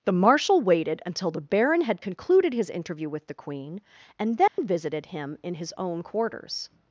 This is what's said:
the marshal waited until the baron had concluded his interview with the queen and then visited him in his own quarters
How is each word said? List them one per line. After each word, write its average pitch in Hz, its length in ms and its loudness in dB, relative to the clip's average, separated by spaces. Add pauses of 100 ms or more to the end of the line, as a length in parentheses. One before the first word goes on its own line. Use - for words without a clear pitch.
the 202 80 0
marshal 262 500 6
waited 165 440 2
until 180 240 -4
the 156 120 -6
baron 240 400 2
had 233 220 -2
concluded 349 540 2
his 233 160 -2
interview 156 400 -6
with 151 160 -8
the - 80 -12
queen 147 480 -10 (380)
and 220 180 0
then 359 300 2
visited 156 400 -2
him 151 340 -10
in 175 140 -6
his 165 200 -10
own 170 280 -6
quarters - 680 -6 (220)